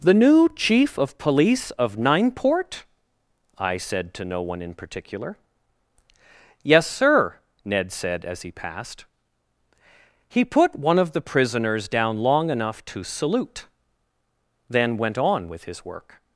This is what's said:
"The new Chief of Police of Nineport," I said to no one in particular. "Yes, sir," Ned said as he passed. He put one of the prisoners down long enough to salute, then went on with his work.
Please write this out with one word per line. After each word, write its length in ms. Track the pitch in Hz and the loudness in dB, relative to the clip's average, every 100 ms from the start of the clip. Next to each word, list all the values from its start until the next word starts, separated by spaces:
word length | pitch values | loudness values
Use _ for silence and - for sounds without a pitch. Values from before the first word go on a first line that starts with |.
"The 120 | 156 | 6
new 340 | 202 254 311 330 | 6 8 6 4
Chief 420 | - - 233 285 - | 0 2 2 2 0
of 220 | 139 - | -4 -2
Police 500 | 151 139 180 254 - | 2 4 4 2 -4
of 240 | - 120 | -4 -4
Nineport," 880 | 104 123 156 247 247 262 339 359 - - _ _ _ _ _ _ - | 0 2 4 2 2 0 0 -2 -14 -18 _ _ _ _ _ _ -6
I 180 | 95 92 | -4 -4
said 380 | - 95 85 | -4 -6 -6
to 100 | - | -10
no 160 | 90 90 | -8 -6
one 180 | 87 87 | -6 -8
in 100 | 87 | -10
particular. 640 | 87 87 95 - 98 139 - _ _ _ _ _ _ _ _ _ _ _ _ | -14 -14 -14 -12 -10 -10 -12 _ _ _ _ _ _ _ _ _ _ _ _
"Yes, 240 | 143 156 - | 4 4 4
sir," 480 | - 269 294 92 - _ _ | 0 2 4 0 -6 _ _
Ned 280 | 101 101 92 | -4 -2 -2
said 340 | - 90 87 | -6 -6 -6
as 160 | 90 90 | -8 -10
he 100 | 90 | -12
passed. 540 | - 87 82 120 - - _ _ _ _ _ _ _ _ _ _ _ _ | -12 -12 -12 -14 -18 -20 _ _ _ _ _ _ _ _ _ _ _ _
He 160 | 240 | -2
put 320 | 247 285 349 | 2 4 2
one 220 | - 143 175 | 2 2 2
of 140 | 170 | 2
the 100 | 156 | -4
prisoners 640 | - 139 127 120 113 110 101 | -2 0 0 0 -2 -4 -2
down 300 | 117 113 110 | -2 0 0
long 320 | 120 147 165 | 0 0 0
enough 340 | 123 110 110 | -4 -4 -8
to 180 | - 101 | -12 -12
salute, 640 | 90 - 151 240 208 - - _ _ _ _ _ _ _ _ _ _ | -10 -6 -4 -2 -4 -12 -20 _ _ _ _ _ _ _ _ _ _
then 300 | 120 117 110 | 0 0 -2
went 220 | 110 107 | -4 -2
on 280 | 160 175 85 | -2 -4 -6
with 180 | 82 | -14
his 200 | - 87 | -14 -14
work. 340 | 90 87 _ - _ | -14 -16 _ -20 _